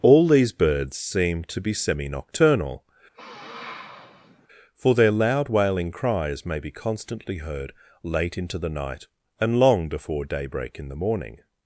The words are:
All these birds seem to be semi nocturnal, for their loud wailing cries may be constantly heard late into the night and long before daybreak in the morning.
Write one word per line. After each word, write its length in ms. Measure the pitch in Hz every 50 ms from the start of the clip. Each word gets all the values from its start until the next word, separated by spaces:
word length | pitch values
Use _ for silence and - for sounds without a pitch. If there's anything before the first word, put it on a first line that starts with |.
| -
All 240 | 120 139 156 175
these 240 | 165 151 139 127 113
birds 460 | - - 87 78 73 71 69 67 -
seem 460 | - - - - 98 90 87 85 85 85
to 180 | - - -
be 140 | 95 107 104
semi 320 | - - - 80 73 71
nocturnal, 760 | 69 71 69 - _ - - 160 151 147 107 76 67 64 - _ _ _ _ _ _ _ - - - - - - - - - - - - - - - - - - - - - _ _ _ _ _ _ - - _ _ _
for 180 | _ - 131 123
their 160 | 120 113 107
loud 400 | 107 107 110 117 131 143 143 127
wailing 400 | 110 104 101 98 95 90 87 85
cries 560 | 82 - - 123 110 90 78 73 71 67 -
may 140 | 85 78 76
be 100 | 80 80
constantly 680 | - - - 113 113 - - - 117 110 - - 98
heard 340 | 85 76 80 76 69 67 67 - _ - _ _ _ -
late 340 | 85 80 80 85 87 -
into 220 | 92 90 87 - 85
the 100 | 82 82
night 380 | 78 73 69 67 67 - - _ _ _ _ _ _ _
and 200 | 110 113 117 123
long 300 | 127 135 120 92 82 76
before 340 | 78 - - - 78 73 69
daybreak 540 | 69 76 71 71 67 69 67 62 58 -
in 120 | - 73 67
the 60 | 69
morning. 440 | 73 90 107 113 101 65 53 53 _ _ _ _ _ _